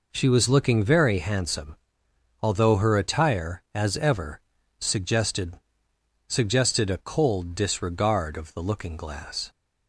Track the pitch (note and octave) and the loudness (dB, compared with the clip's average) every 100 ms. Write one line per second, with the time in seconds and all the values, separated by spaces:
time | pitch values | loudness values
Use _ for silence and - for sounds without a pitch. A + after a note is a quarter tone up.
0 | _ - C3+ B2 A2 C#3 - A2+ G2+ E3 | _ -2 2 4 4 4 4 2 4 4
1 | C#3 F#2+ G2 G2+ F2 - D2+ D2+ _ _ | 4 0 -2 -2 -2 -6 -8 -18 _ _
2 | _ _ _ _ A2 F#2+ A2 G#2 A2 G#2 | _ _ _ _ -2 4 4 4 4 2
3 | F#2+ - D#3 G2+ D#2+ F#2 _ G#2+ G#2 C#3 | 0 0 2 0 -4 -10 _ -4 -2 0
4 | D3+ A#2+ D2 D2+ _ _ _ _ - A2 | 0 0 -4 -12 _ _ _ _ -4 -4
5 | F2+ A2+ G#2+ - F2 - _ _ _ _ | 0 0 0 -4 -6 -10 _ _ _ _
6 | _ _ _ - G#2+ B2+ B2 - G2 F#2 | _ _ _ -2 0 2 2 0 0 -2
7 | - - D3 G2 F2 F2 G2+ - F2+ F2 | -4 0 2 0 -4 -4 -4 -2 -6 0
8 | G#2+ G#2 D#2 D#2 D#2+ - F2 G#2+ F#2 D#2+ | 0 2 -2 -8 -10 -8 -4 -4 -6 -10
9 | D2+ D2 - - - _ _ _ | -10 -10 -8 -8 -8 _ _ _